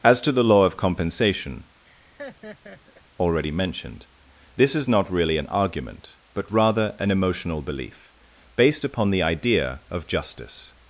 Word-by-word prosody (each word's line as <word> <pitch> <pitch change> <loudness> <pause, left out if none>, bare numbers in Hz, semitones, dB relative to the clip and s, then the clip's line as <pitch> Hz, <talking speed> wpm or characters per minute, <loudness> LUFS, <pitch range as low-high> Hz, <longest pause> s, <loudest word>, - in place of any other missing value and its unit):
As 120 +1 +8
to 150 - +2
the 125 -3 +3
law 105 -4 +7
of 90 - -1
compensation, 85 -3 -1 1.5
already 80 -4 -1
mentioned, 90 0 -5 0.5
this 135 +3 +5
is 145 -5 -1
not 100 -4 +2
really 85 -3 +1
an 75 - -4
argument 100 -3 -4 0.2
but - - -7
rather 110 0 +2
an 100 0 -1
emotional 90 -4 -1
belief, 70 - -10 0.4
based 150 +1 +4
upon 115 -7 -1
the 95 -1 +1
idea 75 -5 0
of - - -7
justice. - - -6
95 Hz, 140 wpm, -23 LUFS, 85-110 Hz, 1.5 s, As